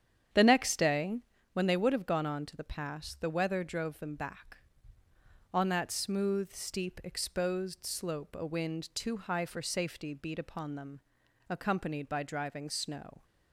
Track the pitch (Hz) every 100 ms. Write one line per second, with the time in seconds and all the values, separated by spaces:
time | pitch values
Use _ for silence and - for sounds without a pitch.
0 | _ _ _ - 220 254 - - 160 147
1 | 175 233 - _ _ 185 185 180 233 269
2 | 180 165 151 147 151 - 151 - 147 151
3 | - - 165 165 190 185 165 170 160 151
4 | 151 147 147 - - - - _ - -
5 | _ - - - - 185 190 180 170 -
6 | - 196 202 196 190 - - 196 180 -
7 | 180 - - - 180 185 190 170 - -
8 | 180 151 147 - 160 165 160 160 156 -
9 | 226 226 - 175 175 170 - - 175 -
10 | 151 139 160 160 160 175 151 143 139 139
11 | _ _ _ _ - 180 208 190 165 147
12 | 143 147 143 147 143 147 151 - - 143
13 | - - _ _ _